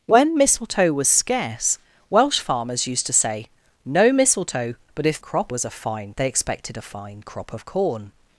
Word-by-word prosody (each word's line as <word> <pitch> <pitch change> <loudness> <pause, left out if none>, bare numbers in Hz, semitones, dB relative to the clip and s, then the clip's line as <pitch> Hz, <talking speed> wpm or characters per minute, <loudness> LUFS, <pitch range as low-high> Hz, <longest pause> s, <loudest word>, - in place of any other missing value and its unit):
When 270 +9 +5
mistletoe 225 - +3
was 140 -2 0
scarce, 225 - +2 0.3
Welsh 245 +8 +4
farmers 120 +1 -3
used 125 0 -2
to 130 - -5
say, 110 -3 +2 0.4
"No 190 - +4
mistletoe"; 190 - +1 0.2
but 150 +1 -4
if 155 - -1
crop - - -5
was 125 0 -4
a 115 - -8
fine 105 -2 -9
they 135 -1 -2
expected 130 - -4
a - - -11
fine 100 0 -15
crop 105 - -14
of 115 -2 -13
corn. 120 - -4
130 Hz, 170 wpm, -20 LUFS, -, 0.4 s, When